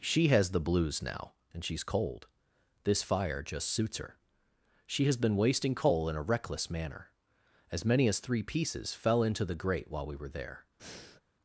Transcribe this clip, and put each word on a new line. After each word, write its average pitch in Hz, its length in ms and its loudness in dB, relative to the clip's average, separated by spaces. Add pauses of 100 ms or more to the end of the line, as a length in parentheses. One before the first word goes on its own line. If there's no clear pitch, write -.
She 165 260 4
has 104 200 6
the 90 100 2
blues 82 440 2
now, - 300 -8 (200)
and 85 100 -8
she's 82 200 -4
cold. 82 440 -2 (580)
This 101 180 2
fire 82 400 0
just - 260 -6
suits - 280 -2
her. - 200 -10 (720)
She - 180 0
has 139 100 2
been 117 200 2
wasting 127 400 2
coal 82 340 2
in 78 60 -2
a 76 80 -4
reckless 90 480 -2
manner. 80 400 -6 (600)
As 90 140 -4
many 123 220 4
as 101 120 2
three 120 220 -2
pieces - 540 -4
fell 117 260 2
into 110 240 0
the 87 80 -4
grate 85 380 -2
while 73 160 -4
we 71 80 -6
were 71 140 -10
there." - 360 -10 (800)